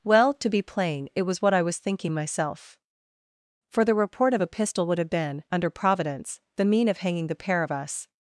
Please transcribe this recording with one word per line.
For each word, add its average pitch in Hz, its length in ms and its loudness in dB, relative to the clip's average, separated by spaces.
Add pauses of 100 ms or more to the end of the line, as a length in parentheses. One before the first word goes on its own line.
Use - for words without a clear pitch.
Well, 226 300 6
to - 160 -2
be 202 120 2
plain, 156 540 -4
it 190 80 0
was 180 180 -2
what 202 120 4
I 185 80 4
was 170 160 -2
thinking 185 360 -4
myself; 151 680 -6 (880)
for 226 160 2
the 226 80 2
report 214 400 2
of 214 80 0
a 180 60 0
pistol 196 400 -4
would 170 120 0
have 165 140 -4
been, 151 400 -4
under 175 200 0
Providence, 170 720 -2 (160)
the 196 80 2
mean 220 240 4
of 185 100 0
hanging 170 300 -2
the 160 60 -4
pair 180 280 -2
of 151 80 -4
us. 143 360 -8 (240)